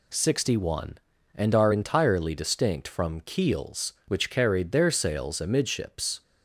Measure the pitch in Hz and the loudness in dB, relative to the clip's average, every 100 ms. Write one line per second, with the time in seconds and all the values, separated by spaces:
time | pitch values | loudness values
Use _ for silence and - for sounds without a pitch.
0 | _ - 156 156 - 113 87 76 - - | _ -2 0 0 0 0 0 -4 -6 -14
1 | _ _ _ - 107 110 107 104 104 156 | _ _ _ -2 4 6 6 4 2 2
2 | 151 92 80 80 78 - 120 78 - - | 4 2 0 -4 -4 0 0 0 -6 -4
3 | 85 80 - - 180 85 - - - _ | -2 -4 -6 0 0 0 -4 -8 -10 _
4 | - 95 - - 120 92 87 135 175 - | -6 -4 -2 2 2 2 2 2 2 2
5 | 92 76 65 - 82 131 131 - - - | -2 -2 -6 -6 0 0 0 -6 -8 -8
6 | - - _ _ | -6 -6 _ _